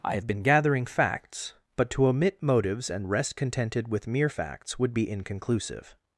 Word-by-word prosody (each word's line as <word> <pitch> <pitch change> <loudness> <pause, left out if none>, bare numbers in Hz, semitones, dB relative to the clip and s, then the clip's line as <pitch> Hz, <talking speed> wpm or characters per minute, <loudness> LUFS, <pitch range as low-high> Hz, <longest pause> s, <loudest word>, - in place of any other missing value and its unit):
I - - -1
have 105 - -4
been 105 -2 -3
gathering 145 -1 +5
facts. - - -1 0.2
But - - +1
to 135 0 +4
omit 180 +10 +2
motives 120 -5 +1
and 95 +2 -5
rest 105 +7 0
contented 120 -3 -2
with 105 -2 -3
mere 140 +6 +2
facts 85 - -6
would 125 -1 +1
be 110 -3 0
inconclusive. 100 +2 -5
120 Hz, 175 wpm, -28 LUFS, 100-135 Hz, 0.2 s, gathering